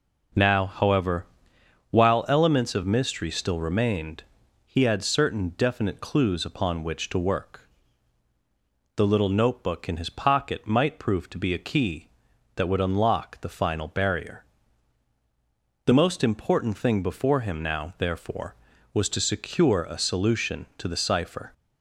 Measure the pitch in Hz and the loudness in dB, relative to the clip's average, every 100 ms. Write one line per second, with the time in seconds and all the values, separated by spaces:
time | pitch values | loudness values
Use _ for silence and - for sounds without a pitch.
0 | _ _ _ - 98 98 95 - 101 98 | _ _ _ 2 4 4 0 0 2 4
1 | 90 87 - _ _ _ _ _ _ 107 | 2 -4 -6 _ _ _ _ _ _ 4
2 | 113 117 - 147 165 139 120 104 90 113 | 6 4 2 2 4 4 2 -2 0 0
3 | 131 - 82 - - 85 80 95 120 92 | 0 -4 -6 -4 -2 -2 0 0 0 -2
4 | 78 78 - _ _ _ _ - 123 104 | -6 -12 -20 _ _ _ _ 0 2 0
5 | - - 151 104 90 85 123 - 101 - | -2 0 0 0 -4 0 -2 0 -4 -4
6 | - 151 117 85 80 - 92 82 80 78 | -2 2 2 0 -6 -2 -2 -2 -4 -6
7 | - 95 90 87 - - _ _ _ _ | -4 0 0 -2 -4 -20 _ _ _ _
8 | _ _ _ _ _ _ _ _ _ - | _ _ _ _ _ _ _ _ _ 0
9 | 101 104 101 98 120 127 92 85 - 82 | 2 4 2 2 0 0 -6 -6 -6 -6
10 | 85 - 139 139 - 87 - 113 151 - | -6 -2 0 0 -2 -8 0 0 0 -2
11 | - 92 - - 95 87 - 156 110 76 | -2 -2 -2 -6 -4 -4 -2 0 0 -4
12 | _ _ _ _ _ - 90 95 95 98 | _ _ _ _ _ -4 0 2 2 2
13 | 113 92 - - - - 90 80 78 - | 2 2 -4 -14 -14 -4 -2 -2 -6 -2
14 | 98 85 80 95 _ _ _ _ _ _ | 0 -2 -6 -18 _ _ _ _ _ _
15 | _ _ _ _ _ _ _ _ - 127 | _ _ _ _ _ _ _ _ 2 4
16 | 180 180 123 104 - 180 117 101 131 104 | 4 2 -2 -2 0 0 0 -2 0 0
17 | 90 - 131 143 110 80 80 78 78 - | -2 -2 0 0 -2 -4 -4 -4 -6 -4
18 | 90 82 - - - - _ _ _ 104 | -4 -4 -8 -10 -10 -14 _ _ _ -2
19 | 98 - - 104 - - 160 95 82 82 | 0 -2 -4 -4 -6 2 4 2 -2 -6
20 | - 92 104 113 - 78 80 - 92 82 | -4 0 0 0 -2 -8 -12 -8 -6 -4
21 | - 92 82 - - _ _ _ | 0 -2 -2 -10 -14 _ _ _